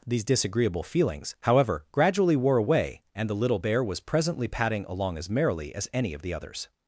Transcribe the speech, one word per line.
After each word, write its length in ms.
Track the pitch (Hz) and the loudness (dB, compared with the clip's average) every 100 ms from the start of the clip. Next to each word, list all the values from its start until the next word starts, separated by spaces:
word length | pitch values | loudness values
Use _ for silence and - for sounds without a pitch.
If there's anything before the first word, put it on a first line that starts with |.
These 180 | - 120 | -2 -4
disagreeable 600 | 107 127 98 104 113 85 | 0 0 0 0 0 -2
feelings, 520 | - 170 135 73 - - | -2 0 0 -2 -10 -4
however, 440 | - 123 120 78 - | 4 4 4 -2 -2
gradually 440 | - 170 196 180 | 2 2 4 4
wore 220 | 147 131 127 | 4 4 2
away, 460 | 107 156 76 - _ | 4 2 2 -6 _
and 160 | 101 110 | -6 -2
the 60 | |
little 240 | 104 123 104 | 0 2 2
bear 260 | 107 113 | 2 0
was 160 | 117 87 | 0 -4
presently 480 | - 151 160 165 113 | -2 0 0 -4 -6
padding 380 | - 113 107 | -2 -2 -2
along 320 | - 92 95 80 | -6 -4 -2 -4
as 120 | 82 | -4
merrily 460 | 117 156 85 73 | 0 0 -2 -6
as 140 | 95 - | -8 -6
any 200 | 127 117 | -4 -4
of 80 | 73 | -4
the 120 | 87 | -6
others. 360 | 82 - - - _ | -6 -8 -12 -14 _